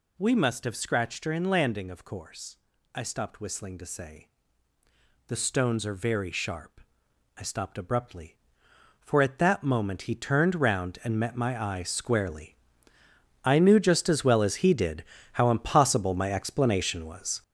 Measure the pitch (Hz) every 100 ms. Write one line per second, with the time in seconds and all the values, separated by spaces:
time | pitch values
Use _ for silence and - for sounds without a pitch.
0 | _ _ 202 247 135 - 123 - - 131
1 | 117 - 160 160 185 185 135 104 92 90
2 | - 101 80 - - - _ _ _ -
3 | 113 - 104 - 101 - 98 90 85 -
4 | 80 78 _ _ _ _ _ _ _ _
5 | _ _ _ 120 - 143 123 113 107 95
6 | 117 110 92 - - 85 - - _ _
7 | _ _ _ - - - 95 - 90 123
8 | 127 87 82 _ _ _ _ _ _ _
9 | - 147 139 135 175 196 143 123 101 92
10 | - 113 - 139 175 185 127 98 92 -
11 | 120 110 117 123 120 120 104 92 90 -
12 | - 113 95 76 78 _ _ _ _ _
13 | _ _ _ _ 131 147 185 214 185 165
14 | - 147 131 113 101 - 185 139 87 80
15 | - - - - 120 113 - 156 135 110
16 | 95 92 98 98 - - 127 95 - 87
17 | 80 90 - - _